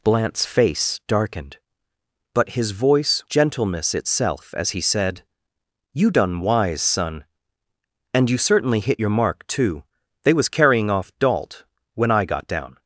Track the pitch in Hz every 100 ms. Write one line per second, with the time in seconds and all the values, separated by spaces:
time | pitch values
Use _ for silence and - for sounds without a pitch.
0 | 107 113 113 - - - 113 73 - -
1 | - 107 107 - 71 - _ _ _ _
2 | _ _ _ - 113 120 110 98 131 147
3 | 147 - - 147 151 135 104 85 - 82
4 | - - 110 73 - - 87 92 - 107
5 | 95 92 _ _ _ _ _ _ _ 143
6 | 214 151 92 87 90 117 95 76 - -
7 | 85 78 - _ _ _ _ _ _ _
8 | _ 131 123 123 - 208 127 110 110 -
9 | 104 107 110 - - - 117 76 - _
10 | _ _ 139 160 123 - 147 120 104 98
11 | - _ 135 87 - - _ _ _ -
12 | 117 107 87 73 - 85 65 65